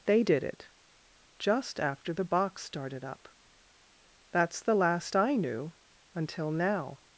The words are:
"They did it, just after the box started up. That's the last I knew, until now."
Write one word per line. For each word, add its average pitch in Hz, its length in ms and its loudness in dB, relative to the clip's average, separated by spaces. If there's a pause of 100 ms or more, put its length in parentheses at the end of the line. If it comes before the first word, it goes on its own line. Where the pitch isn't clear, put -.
"They 220 180 6
did 156 240 4
it, - 240 -10 (680)
just 240 380 0
after 147 360 -4
the 190 100 -2
box 180 400 0
started 135 420 -8
up. - 260 -12 (1000)
That's 170 320 0
the 226 120 2
last 175 420 2
I 247 200 2
knew, 139 360 -2 (440)
until 160 340 -4
now." 160 480 -2 (200)